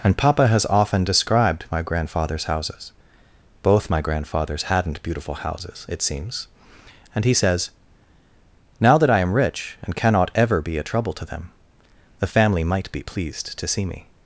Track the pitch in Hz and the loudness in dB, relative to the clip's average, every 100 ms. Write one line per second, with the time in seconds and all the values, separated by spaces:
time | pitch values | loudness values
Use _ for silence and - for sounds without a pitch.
0 | 101 95 143 147 127 110 - 101 104 98 | 4 4 4 4 4 4 4 2 2 2
1 | 92 92 - 113 110 82 - 82 82 82 | 2 0 2 2 2 0 -4 -6 -2 -4
2 | 78 82 78 78 - 78 78 - - _ | -2 -2 -2 -4 -4 -4 -6 -12 -18 _
3 | _ _ _ _ _ _ 98 104 - 80 | _ _ _ _ _ _ 4 4 2 -2
4 | 76 76 76 80 78 73 - 92 87 73 | 0 -4 -2 -4 -4 -6 -2 -2 -2 -6
5 | 85 78 - 71 80 82 - - - - | -6 -8 -8 -8 -8 -8 -12 -16 -12 -6
6 | - 71 98 - - _ - - - - | -4 -4 -8 -10 -12 _ -20 -20 -20 -20
7 | - 107 120 123 98 87 - _ _ _ | -8 0 2 2 2 0 -4 _ _ _
8 | _ _ _ _ _ _ _ _ 113 151 | _ _ _ _ _ _ _ _ 6 6
9 | 147 107 90 110 104 - - - - - | 6 4 4 2 0 -2 -12 -12 -8 0
10 | 113 101 90 110 117 92 78 78 - 117 | 2 4 2 2 2 2 0 -6 -2 -4
11 | 110 - - 80 85 _ _ _ _ _ | -4 -8 -10 -10 -12 _ _ _ _ _
12 | _ _ 98 113 107 90 80 95 - 69 | _ _ -2 2 2 2 0 -2 -4 -10
13 | - 101 80 - - - - - 95 80 | -8 -8 -8 -8 -12 -8 -6 -4 -4 -8
14 | - _ | -16 _